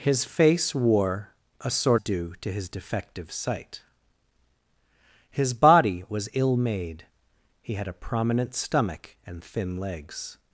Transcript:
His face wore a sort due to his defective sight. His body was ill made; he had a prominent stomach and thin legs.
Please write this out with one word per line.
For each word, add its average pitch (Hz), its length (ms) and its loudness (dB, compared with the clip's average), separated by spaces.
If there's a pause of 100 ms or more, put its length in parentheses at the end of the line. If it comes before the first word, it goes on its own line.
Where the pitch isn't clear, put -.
His 135 240 0
face 165 480 2
wore 104 560 2 (340)
a 135 60 -2
sort 120 320 2
due 87 420 -2
to 101 100 -6
his 95 160 -4
defective 90 640 -8
sight. - 520 -8 (1500)
His 131 240 -2
body 120 560 6
was 107 240 -6
ill 131 240 0
made; 92 480 -4 (560)
he 113 140 -8
had 98 120 -4
a 90 60 -8
prominent 117 600 -2
stomach - 640 -4 (100)
and 87 180 -12
thin 90 320 -6
legs. 90 600 -10 (160)